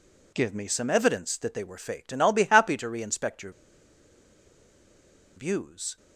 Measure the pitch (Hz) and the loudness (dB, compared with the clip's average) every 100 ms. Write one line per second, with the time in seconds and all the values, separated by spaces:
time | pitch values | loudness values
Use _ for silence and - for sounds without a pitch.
0 | _ _ _ - 117 104 101 - 123 202 | _ _ _ -2 -2 -2 -6 -4 2 2
1 | 233 107 85 - 113 - 92 92 - 73 | 2 0 -4 -6 -6 -6 -10 -12 -10 -10
2 | - 131 170 220 185 220 - 139 120 117 | -8 2 4 4 6 6 6 -4 -4 -6
3 | 110 - 117 - 98 - _ _ _ _ | -6 -4 -4 -6 -16 -18 _ _ _ _
4 | _ _ _ _ _ _ _ _ _ _ | _ _ _ _ _ _ _ _ _ _
5 | _ _ _ - 139 190 76 85 - - | _ _ _ -10 -4 -4 -4 -10 -10 -10
6 | _ | _